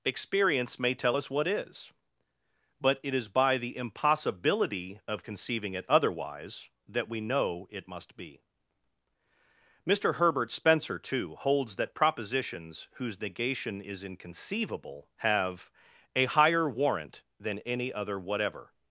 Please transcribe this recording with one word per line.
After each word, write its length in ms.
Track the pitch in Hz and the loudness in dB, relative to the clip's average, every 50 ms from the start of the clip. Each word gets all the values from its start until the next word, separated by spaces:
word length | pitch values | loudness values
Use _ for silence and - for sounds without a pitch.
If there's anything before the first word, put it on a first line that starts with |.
| _ | _
Experience 760 | 131 123 - - - - 196 202 185 151 127 123 117 - - | -2 -2 -2 -6 -2 2 2 4 4 4 2 0 -2 -4 0
may 160 | 123 123 127 | 0 0 0
tell 220 | - - 123 120 | 2 2 2 2
us 140 | 139 139 - | 2 -2 0
what 180 | 135 143 151 | -2 0 0
is; 440 | 170 202 190 - - - - - - _ _ _ _ _ _ _ _ _ _ _ _ _ _ _ _ _ _ | 0 0 -2 -4 -6 -12 -16 -16 -16 _ _ _ _ _ _ _ _ _ _ _ _ _ _ _ _ _ _
but 200 | 131 135 139 135 | 2 2 2 2
it 100 | - 143 | -2 -2
is 140 | 131 131 113 | -2 -2 -2
by 300 | 101 _ 127 135 135 131 | 2 _ 4 4 6 4
the 200 | 127 120 120 - | 2 0 -6 -6
impossibility 1200 | 127 123 117 _ - - 147 156 151 - 139 104 90 87 147 185 226 208 139 107 92 90 92 98 104 _ - | -6 -8 -8 _ 0 2 2 2 4 2 -4 -4 2 2 2 2 2 0 -2 -2 -6 -8 -10 -12 -12 _ -6
of 160 | 107 104 | -6 -6
conceiving 500 | - - 104 95 - - 120 113 101 98 | -6 -8 -8 -8 -4 -4 -4 -4 -4 -4
it 140 | 92 92 - - | -6 -6 0 4
otherwise 800 | 139 160 147 110 87 80 73 73 71 73 78 98 - - - - _ _ _ | 4 4 4 4 0 -2 -8 -8 -8 -10 -12 -12 -12 -14 -14 -18 _ _ _
that 220 | - 107 120 117 107 | -6 -4 -4 -4 -2
we 100 | 117 110 | -6 -6
know 480 | 107 110 131 139 117 95 107 87 95 _ | -2 0 2 2 2 0 -2 -4 -8 _
it 180 | 104 95 - 92 | -12 -12 -10 -10
must 260 | 92 87 - - - | -12 -12 -12 -14 -14
be. 280 | - 90 78 69 - _ _ _ _ _ _ _ _ _ _ _ _ _ _ _ _ _ _ _ _ _ _ _ _ _ _ _ _ _ | -14 -14 -14 -14 -20 _ _ _ _ _ _ _ _ _ _ _ _ _ _ _ _ _ _ _ _ _ _ _ _ _ _ _ _ _
Mister 260 | 160 196 196 - 185 | 0 0 2 2 0
Herbert 380 | 143 - 170 170 143 131 120 113 | 4 6 4 6 6 4 0 0
Spencer, 480 | - - _ 160 160 156 - - 117 104 | -4 4 _ 6 6 6 4 -4 -6 -8
too, 360 | - - 135 127 98 78 78 | -4 -2 -2 -2 -2 -4 -8
holds 400 | - - 139 143 143 131 110 98 | -2 2 2 2 2 0 -4 -2
that 180 | - 113 - _ | -4 -4 -4 _
propositions 920 | - 151 160 151 - 110 101 120 131 123 - - 87 82 80 80 - - _ _ | 2 2 4 4 0 -6 -2 -2 -2 -2 -4 -8 -10 -10 -12 -12 -14 -16 _ _
whose 240 | - 127 117 101 90 | -6 -6 -6 -4 -4
negation 600 | 107 101 87 - 117 131 135 - - 117 101 98 | -6 -6 -4 -2 -2 -2 -2 -2 -4 -4 -6 -6
is 240 | 101 101 101 87 95 | -6 -8 -8 -8 -8
inconceivable 1040 | 95 92 - - 87 82 - - - 196 226 226 139 107 85 - 73 71 71 - _ _ | -10 -10 -10 -12 -12 -10 -8 -6 -4 -4 -4 -2 -4 -4 -8 -8 -12 -14 -14 -16 _ _
have 540 | _ - 110 107 101 92 92 92 90 - - _ _ - - _ - _ _ _ | _ 0 2 2 2 2 0 -4 -6 -14 -20 _ _ -20 -20 _ -20 _ _ _
"a 120 | 131 131 | 0 0
higher 420 | 120 - 156 151 160 170 165 165 147 | 4 6 6 6 6 6 4 0 0
warrant 540 | 113 123 143 139 107 85 76 69 - - _ _ _ _ | 0 2 2 2 2 0 -4 -8 -14 -20 _ _ _ _
than 200 | 101 107 101 101 | -4 -4 -4 -4
any 300 | - 123 123 123 123 127 | -4 -4 -4 -2 -4 -4
other 280 | - 107 104 98 101 98 | -4 -4 -4 -4 -4 -6
whatever." 560 | 90 92 104 104 104 98 73 69 58 - _ _ _ _ | -4 -4 -2 0 0 -2 -2 -6 -16 -16 _ _ _ _